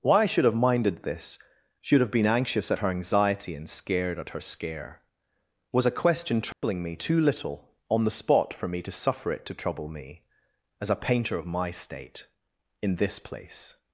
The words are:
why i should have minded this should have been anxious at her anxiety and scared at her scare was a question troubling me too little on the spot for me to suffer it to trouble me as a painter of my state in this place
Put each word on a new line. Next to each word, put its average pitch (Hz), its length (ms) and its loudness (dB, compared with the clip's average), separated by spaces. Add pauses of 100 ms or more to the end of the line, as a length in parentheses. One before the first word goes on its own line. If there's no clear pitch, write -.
why 175 200 6
i - 20 4
should 170 200 2
have 110 100 6
minded 120 480 2
this - 340 -4 (420)
should 139 220 4
have 117 80 2
been 110 160 2
anxious 113 460 2
at 95 80 0
her 101 100 -2
anxiety 98 680 0
and 78 140 -8
scared 90 500 -2
at 80 120 -10
her 80 100 -10
scare 76 640 -8 (720)
was 127 120 4
a - 60 4
question - 480 0
troubling 101 420 -4
me 85 140 -6
too 165 240 2
little 131 540 -2 (160)
on 113 160 2
the 110 100 2
spot - 380 2
for - 140 -6
me 87 140 -4
to 98 100 -6
suffer - 380 0
it - 140 -6
to - 100 -10
trouble 78 360 -6
me 73 320 -14 (580)
as 98 100 -4
a 101 60 4
painter 117 400 -2
of 80 100 -6
my 87 240 -4
state - 580 -8 (540)
in 98 140 0
this 95 240 0
place - 560 -10 (180)